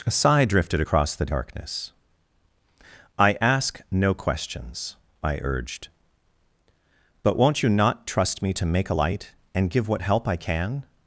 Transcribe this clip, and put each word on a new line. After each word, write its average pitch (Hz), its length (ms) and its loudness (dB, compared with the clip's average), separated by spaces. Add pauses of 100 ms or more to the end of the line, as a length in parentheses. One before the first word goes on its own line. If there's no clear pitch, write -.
A - 60 0
sigh 143 340 4
drifted 85 360 2
across 73 340 2
the - 120 -4
darkness. - 680 -8 (1300)
"I 101 240 4
ask 131 400 0 (100)
no 95 220 2
questions," - 840 -6 (260)
I 76 200 -2
urged. 64 480 -6 (1300)
"But 101 140 2
won't 143 260 2
you 135 60 2
not 104 380 2
trust - 360 -2
me 95 120 -2
to - 100 -4
make 90 240 0
a 92 60 -2
light 85 400 -2 (220)
and 95 160 0
give 110 180 0
what 107 140 -2
help 104 260 0
I 95 80 0
can? 92 480 -4 (240)